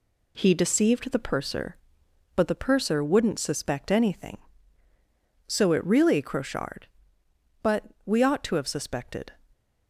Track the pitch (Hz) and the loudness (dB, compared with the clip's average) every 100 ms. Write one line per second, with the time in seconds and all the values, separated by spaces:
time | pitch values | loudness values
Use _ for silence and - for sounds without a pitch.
0 | _ _ _ - 196 170 175 - 214 240 | _ _ _ 2 2 4 2 2 2 2
1 | 262 220 - 139 - 76 - - _ _ | -2 -4 -2 -4 -4 -8 -8 -12 _ _
2 | _ _ _ - 170 170 - 269 - 151 | _ _ _ 0 0 0 0 0 0 -2
3 | 147 202 226 - - 151 - 139 - 202 | 2 2 2 -2 -6 -6 -4 -6 0 2
4 | 233 - - - - _ _ _ _ _ | 2 -2 -12 -16 -20 _ _ _ _ _
5 | _ _ _ _ - - 190 151 - 247 | _ _ _ _ -10 2 4 4 4 4
6 | 330 175 - 135 135 - - - - _ | 4 2 0 -6 -6 -8 -8 -12 -20 _
7 | _ _ _ _ _ _ 220 214 - _ | _ _ _ _ _ _ -2 -2 -6 _
8 | - 226 262 285 - 170 135 147 - 123 | -2 2 2 0 -2 -4 -4 -8 -8 -10
9 | - - - - _ _ _ _ | -8 -12 -12 -18 _ _ _ _